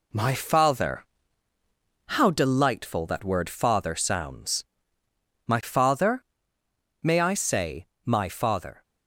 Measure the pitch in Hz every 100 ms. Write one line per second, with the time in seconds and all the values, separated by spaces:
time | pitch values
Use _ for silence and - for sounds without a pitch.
0 | _ 107 120 127 - 160 156 131 76 64
1 | _ _ _ _ _ _ _ _ _ _
2 | - - 240 160 135 131 139 117 - 87
3 | 82 82 98 92 85 - 123 104 80 82
4 | - 95 71 64 - - - _ _ _
5 | _ _ _ _ - 117 - - 131 135
6 | 196 254 _ _ _ _ _ _ _ _
7 | 156 170 175 202 - 110 82 71 - _
8 | - 110 92 - 120 98 76 - _ _